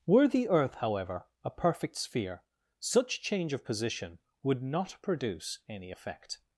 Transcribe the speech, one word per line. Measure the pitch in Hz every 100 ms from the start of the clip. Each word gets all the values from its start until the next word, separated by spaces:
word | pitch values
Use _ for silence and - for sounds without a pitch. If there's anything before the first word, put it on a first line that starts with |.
| -
Were | 220 285
the | 262 247
Earth, | 170 131
however, | - 113 101 92 90 - _
a | -
perfect | - 175 165 156
sphere | - - 127 92 87 _ _ _ _
such | - - - -
change | - 202 165
of | 135
position | - 104 113 - 87 85 _ _
would | 135 127
not | 131 160 185 -
produce | - 156 123 82 - - -
any | 104 92
effect. | 90 101 85 - - _